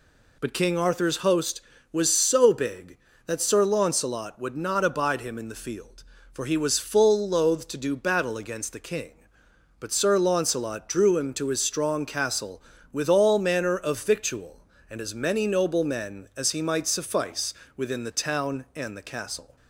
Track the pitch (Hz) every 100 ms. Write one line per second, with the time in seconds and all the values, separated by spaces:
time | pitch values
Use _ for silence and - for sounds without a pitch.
0 | _ _ _ _ 131 - 180 170 175 170
1 | 170 156 190 175 156 - _ - _ 165
2 | 160 - - 254 240 156 123 92 90 -
3 | _ _ - 165 - 208 196 208 190 160
4 | 131 117 107 - 123 135 180 190 185 147
5 | 143 131 120 113 113 110 - 104 - -
6 | - - - - 127 156 147 - - 208
7 | 214 208 202 175 160 165 - 143 135 139
8 | 180 180 131 113 104 110 110 117 - 170
9 | 98 - _ _ _ _ _ _ 120 -
10 | 202 196 180 175 160 127 113 107 - 165
11 | 202 175 139 131 139 131 - - 151 151
12 | 143 147 135 - 98 90 - - - 139
13 | 147 185 214 214 185 180 180 180 151 143
14 | - 214 - 117 85 - _ _ - 110
15 | 107 110 147 220 214 190 185 170 156 123
16 | 104 98 92 - 135 156 160 160 156 -
17 | - 180 104 - - - - - 127 123
18 | 117 - 156 151 139 135 127 156 117 98
19 | - 123 98 - - _